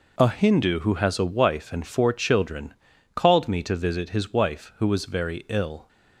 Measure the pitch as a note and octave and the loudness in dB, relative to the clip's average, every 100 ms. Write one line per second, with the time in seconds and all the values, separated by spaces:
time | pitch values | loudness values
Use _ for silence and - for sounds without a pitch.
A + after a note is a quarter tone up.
0 | _ - B2 - G#3+ G3 F#2 E2 F#2 F2+ | _ 2 2 4 4 4 2 0 0 2
1 | G2 - F2+ G#2 A2+ D2+ - E2+ E2 - | 0 0 -2 2 2 2 -6 -8 -4 0
2 | A#2+ D#2+ - A#2 D#2 D2 D2 _ _ _ | 0 0 0 2 0 -6 -12 _ _ _
3 | _ - F3+ F3 C3+ F2+ E2 F2+ F2 E2+ | _ -2 2 2 0 -6 -4 -4 -2 -4
4 | F2 G#2+ G2 A#2 F#2+ D2+ - _ G#2+ G2 | -4 -6 -4 -2 -2 -4 -16 _ -2 -2
5 | - F#2 E2+ E2 - G#2+ E2+ D#2 _ _ | -4 -6 -6 -8 -6 -4 -4 -10 _ _
6 | _ _ | _ _